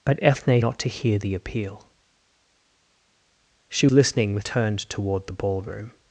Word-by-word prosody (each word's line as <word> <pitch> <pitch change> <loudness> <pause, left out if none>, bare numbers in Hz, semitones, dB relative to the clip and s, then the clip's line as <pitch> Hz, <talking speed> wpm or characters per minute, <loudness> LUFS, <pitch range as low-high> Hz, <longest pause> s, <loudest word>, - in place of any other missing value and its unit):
But 140 +1 +1
Ethne 135 -4 +4
not 115 0 -1
to - - -1
hear 115 -3 -1
the 100 -1 -4
appeal. 105 +2 -8 1.8
She 140 - +3
listening 130 -6 +4
with 105 0 -4
turned 105 -1 -2
toward 95 -1 -4
the 90 - -11
ballroom. 100 +3 -6
105 Hz, 140 wpm, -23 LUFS, 100-125 Hz, 1.8 s, Ethne